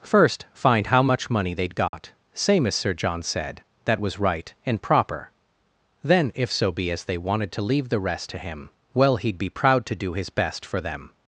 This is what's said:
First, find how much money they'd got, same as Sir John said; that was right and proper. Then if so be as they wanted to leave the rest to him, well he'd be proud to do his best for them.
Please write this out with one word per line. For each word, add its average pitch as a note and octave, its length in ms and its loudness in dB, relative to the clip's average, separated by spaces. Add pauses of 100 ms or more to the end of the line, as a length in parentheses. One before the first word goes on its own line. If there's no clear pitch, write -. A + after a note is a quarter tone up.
First, - 520 4
find A2+ 340 2
how B2+ 140 6
much C3 280 0
money F#2+ 240 0
they'd F2+ 220 -4
got, - 360 -4 (220)
same F#3+ 320 2
as F#2 80 0
Sir G2 200 -2
John E2+ 280 -4
said; D#2+ 400 -6 (220)
that A2 160 0
was G2+ 200 -4
right F2 340 0 (120)
and A#2 160 -2
proper. G2+ 480 0 (720)
Then D3 320 2
if B2+ 160 -2
so G2+ 220 0
be F2 180 -2
as E2+ 140 -4
they F2+ 140 -4
wanted G2 340 -2
to A2 100 -6
leave B2 280 -2
the A#2 100 0
rest F2+ 320 -4
to F#2 80 -10
him, D#2 320 -12 (240)
well C3 220 4
he'd G#2 240 -4
be F#2 100 -4
proud C3 360 2
to G#2+ 100 -4
do F2 180 -4
his F#2 160 -6
best - 340 -4
for - 160 -4
them. D2 340 -10 (180)